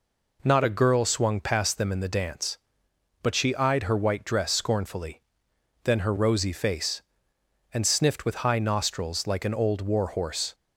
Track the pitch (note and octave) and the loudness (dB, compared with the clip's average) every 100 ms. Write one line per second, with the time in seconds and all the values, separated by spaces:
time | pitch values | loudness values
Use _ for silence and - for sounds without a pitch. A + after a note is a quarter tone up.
0 | _ _ _ _ C3+ C#3 B2+ G2+ B2+ B2 | _ _ _ _ 2 2 2 4 4 4
1 | A2 - A2+ G#2 - G#2+ G2+ - G2+ F#2 | 2 0 0 0 0 0 0 -2 -2 -2
2 | F#2+ G2 F2 - - - _ _ _ _ | -2 -2 -2 -6 -8 -8 _ _ _ _
3 | _ _ B2 - C3 B2+ C3+ C#3 F#2+ A2 | _ _ -2 0 -2 0 0 0 0 2
4 | G#2+ G#2 - A2 F2+ - - G#2+ F#2 F#2 | 2 0 -2 -2 0 -2 0 -2 -2 -6
5 | E2 - _ _ _ _ _ _ - A2+ | -8 -12 _ _ _ _ _ _ 0 2
6 | G2+ G2 A2 A2 F#2+ E2+ A2 E2+ - - | 2 2 2 2 0 -2 -2 -2 -6 -6
7 | _ _ _ _ _ _ _ A#2+ G#2+ - | _ _ _ _ _ _ _ -2 0 2
8 | D3+ - A#2 - B2 A#2 G#2+ G#2+ - - | 2 2 -4 0 0 2 2 0 -2 -4
9 | E2 E2+ - F#2+ G2+ A2 A2 G2+ G2 G#2+ | -6 -4 -2 -2 -2 0 0 0 0 0
10 | F#2 - E2+ - - - _ | 0 -2 -4 -4 -6 -8 _